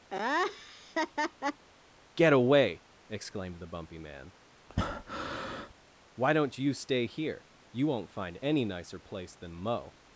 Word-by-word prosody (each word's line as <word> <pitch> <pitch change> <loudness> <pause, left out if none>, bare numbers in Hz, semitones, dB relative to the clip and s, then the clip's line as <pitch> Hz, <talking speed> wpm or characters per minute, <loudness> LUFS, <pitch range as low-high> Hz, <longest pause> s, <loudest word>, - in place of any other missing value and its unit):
"Get 160 -3 +8
away!" 135 +2 +7 0.3
exclaimed 90 -2 -8
the 90 - -12
Bumpy 85 -1 -12
Man. 75 -4 -15 1.8
"Why 130 +6 +4
don't 145 -5 +2
you 140 +1 +2
stay 125 -2 0
here? 155 +5 -6 0.2
You 130 +7 +1
won't 130 -9 -2
find 90 -3 -8
any 145 -2 +2
nicer 90 -5 -7
place - - -11
than 90 -2 -14
Mo." 110 +7 -5
115 Hz, 110 wpm, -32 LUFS, 85-140 Hz, 1.8 s, Get